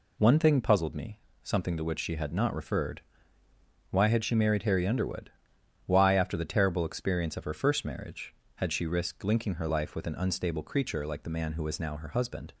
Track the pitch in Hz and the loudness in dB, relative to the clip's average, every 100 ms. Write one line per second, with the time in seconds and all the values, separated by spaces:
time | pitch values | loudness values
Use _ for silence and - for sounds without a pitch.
0 | _ _ 110 151 160 143 - 85 78 73 | _ _ 4 6 6 4 4 2 2 -4
1 | 71 107 _ _ - 101 90 82 80 80 | -8 -12 _ _ -4 -2 0 -2 -2 -4
2 | - 78 73 85 120 73 - 95 73 76 | -4 -4 -2 0 -2 -2 -2 -2 -2 -8
3 | _ _ _ _ _ _ _ _ _ 92 | _ _ _ _ _ _ _ _ _ 2
4 | 107 117 110 113 107 107 107 95 92 123 | 4 2 2 2 2 2 2 2 2 0
5 | 73 - - _ _ _ _ _ - 92 | -2 -6 -12 _ _ _ _ _ 2 4
6 | 95 95 90 87 82 110 98 87 80 - | 6 4 2 -2 -2 2 2 2 -4 -4
7 | - 90 85 - 78 78 143 143 - - | -2 0 -2 -4 -6 0 0 0 -4 -8
8 | - - - _ _ - 87 - 82 87 | -10 -12 -16 _ _ -4 -4 -2 0 0
9 | - - 98 113 110 82 82 78 78 - | -2 -4 0 0 0 -2 0 0 -2 -4
10 | 82 78 92 - 87 80 78 139 131 78 | -6 -2 -2 0 -2 -2 -2 -2 -2 -4
11 | 73 73 - 82 80 78 78 76 80 76 | -4 -4 -4 -2 -2 -2 -4 -2 -4 -6
12 | 78 120 123 - - - | -4 -4 -4 -8 -12 -14